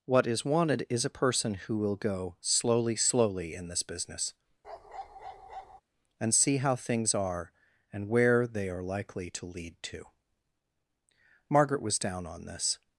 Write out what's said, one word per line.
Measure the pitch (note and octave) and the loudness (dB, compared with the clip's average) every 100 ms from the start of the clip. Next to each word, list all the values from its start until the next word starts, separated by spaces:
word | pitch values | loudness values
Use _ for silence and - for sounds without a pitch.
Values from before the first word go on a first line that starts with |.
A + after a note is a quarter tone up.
What | - B2+ | 4 4
is | A#2+ A2+ | 4 0
wanted | C#3+ D#3 E3 B2 - | 2 2 2 0 0
is | A#2+ | -2
a | C3+ | -2
person | - C3+ - A#2 | 2 2 2 0
who | G2 - A2 | -4 -2 0
will | G#2 | 0
go | G2+ A2 F#2+ F#2 - | 0 -2 -2 -6 -6
slowly, | - - B2 A#2 A#2 | 0 2 4 4 2
slowly | G#2+ - B2+ A2 F#2 E2+ | 2 2 4 4 2 -6
in | - F2 | -8 -4
this | F2 | -4
business, | - E2+ - - - - _ _ - - - - - F#4+ F#5+ G4 F#5+ F#5+ - - _ _ _ _ | -4 -6 -8 -6 -6 -8 _ _ -16 -16 -16 -16 -16 -16 -16 -16 -16 -16 -16 -20 _ _ _ _
and | A2 | 0
see | - - C#3 | 2 2 2
how | C#3 B2+ | 0 -2
things | - A#2 A2 | 0 0 0
are | G#2 F#2+ F2 E2+ _ _ _ _ | 0 -2 -4 -8 _ _ _ _
and | G2+ G2+ | -10 0
where | A#2 A#2+ A#2+ A#2+ | 4 6 4 2
they | A2 F#2+ | -2 -4
are | F2+ | -4
likely | F#2 G2+ G2+ G2+ F2+ | -4 -4 -4 -8 -8
to | - | -8
lead | F2+ F2 E2+ F2 | -10 -10 -12 -12
to." | - E2 E2 _ _ _ _ _ _ _ _ _ _ _ _ _ _ | -12 -12 -14 _ _ _ _ _ _ _ _ _ _ _ _ _ _
Margaret | D3 C#3+ C#3 | 4 4 2
was | G#2+ - | 0 -2
down | G#2+ F2+ | -2 -4
on | E2+ E2+ | -8 -10
this. | E2+ F2 - - _ | -12 -6 -4 -4 _